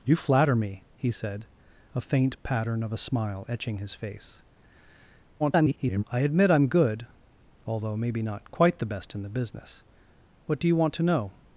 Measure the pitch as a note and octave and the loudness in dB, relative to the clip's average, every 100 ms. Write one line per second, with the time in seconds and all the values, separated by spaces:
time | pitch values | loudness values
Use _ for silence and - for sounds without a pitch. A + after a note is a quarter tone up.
0 | - D#3+ - C3 D3+ A#2+ G#2 G2 _ _ | 2 0 4 4 4 2 0 -6 _ _
1 | B2 - G#2+ G2+ - _ - - _ B2+ | -4 -2 -6 -8 -12 _ -20 -20 _ -8
2 | - C3+ C3 - - B2 A2+ A2+ A2 G#2+ | 0 2 2 -2 -4 -2 -2 -4 -4 -4
3 | - B2 G#2+ F#2+ G2+ A#2+ - G#2 G2+ - | -2 -2 -2 -6 -8 -6 -6 -6 -8 -8
4 | G#2+ - - - _ _ _ _ - - | -10 -10 -18 -20 _ _ _ _ -20 -20
5 | - - _ _ D3 F3 D3+ - B2+ F#2+ | -20 -20 _ _ 2 4 2 2 -2 -2
6 | G#2 B2 C#3+ D#3+ G3 D#3 C3+ C3+ B2 A2 | -2 0 2 4 4 6 4 4 2 0
7 | A#2 - _ _ _ _ - A2+ G#2+ G#2+ | -10 -18 _ _ _ _ -6 -4 -4 -2
8 | A#2 A2+ A2 G#2 - - E3+ - A2 G2+ | -2 -2 -4 -6 -12 2 2 2 -6 -6
9 | - G#2 G2+ A#2 A#2 G#2+ - - _ _ | -8 -10 -6 -6 -6 -8 -16 -20 _ _
10 | _ _ _ _ - D3+ E3+ E3 D#3+ - | _ _ _ _ -6 0 2 2 2 2
11 | E3+ D#3 G2+ - - | 2 2 -2 -12 -20